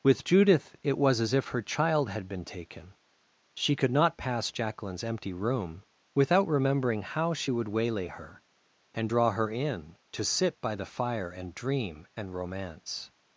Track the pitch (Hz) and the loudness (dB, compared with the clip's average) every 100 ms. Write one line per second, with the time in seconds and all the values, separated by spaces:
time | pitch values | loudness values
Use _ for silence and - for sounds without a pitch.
0 | 135 - - 185 196 170 - - 147 - | 6 4 6 6 8 6 2 -6 -2 2
1 | 139 117 113 135 - 123 - - 165 156 | 4 4 2 2 0 -4 -4 0 2 2
2 | 120 98 92 95 87 92 85 - 87 - | 0 -4 -6 -8 -8 -10 -12 -16 -18 -20
3 | _ _ _ _ _ - - 143 127 131 | _ _ _ _ _ -4 0 2 2 4
4 | 165 - 131 120 - - 110 - 101 90 | 2 0 -4 -4 -4 -4 -6 -4 -8 -6
5 | 113 113 101 90 107 131 85 82 _ _ | -6 -4 -6 -4 -2 0 -4 -8 _ _
6 | _ - 139 185 196 147 135 139 127 107 | _ 0 4 4 4 2 2 2 0 -2
7 | 98 160 165 160 - 120 107 107 117 107 | -4 -4 -2 -2 -2 -2 0 0 0 -2
8 | 87 - - - _ _ _ _ _ - | -6 -10 -16 -18 _ _ _ _ _ -4
9 | 110 120 117 101 110 113 147 101 76 90 | 0 4 4 2 0 0 -2 -4 -8 -20
10 | _ - 104 - 180 - 117 104 92 - | _ -6 -4 0 0 0 -6 -4 -8 -4
11 | 123 117 87 90 92 - 123 139 104 76 | -2 -2 -4 -8 -10 -6 -2 -2 -2 -8
12 | 80 - 98 90 90 95 92 82 - - | -12 -10 -6 -6 -6 -6 -8 -10 -12 -12
13 | - _ _ | -12 _ _